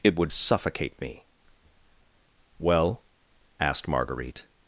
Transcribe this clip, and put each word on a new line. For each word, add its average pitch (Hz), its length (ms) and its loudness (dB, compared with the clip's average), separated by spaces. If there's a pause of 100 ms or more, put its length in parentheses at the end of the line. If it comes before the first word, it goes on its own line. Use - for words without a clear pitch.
It 92 140 6
would 85 160 2
suffocate - 680 -2
me." - 240 -12 (1300)
"Well?" 85 440 2 (560)
asked 73 280 -2
Marguerite. 64 580 -4 (220)